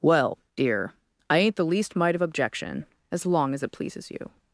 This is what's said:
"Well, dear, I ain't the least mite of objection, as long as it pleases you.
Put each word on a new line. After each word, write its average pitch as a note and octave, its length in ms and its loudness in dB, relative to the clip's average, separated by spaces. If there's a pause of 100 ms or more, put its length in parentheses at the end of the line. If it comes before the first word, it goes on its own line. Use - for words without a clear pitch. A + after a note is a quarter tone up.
"Well, D3 360 4 (180)
dear, G#2+ 380 0 (360)
I D3 80 4
ain't G#3 180 2
the F3 100 0
least F3+ 300 -2
mite F3 200 2
of F3 80 0
objection, C#3+ 640 -4 (260)
as F3 140 -4
long D3+ 280 2
as C3+ 80 -6
it C3 100 -6
pleases - 380 -10
you. - 200 -12 (240)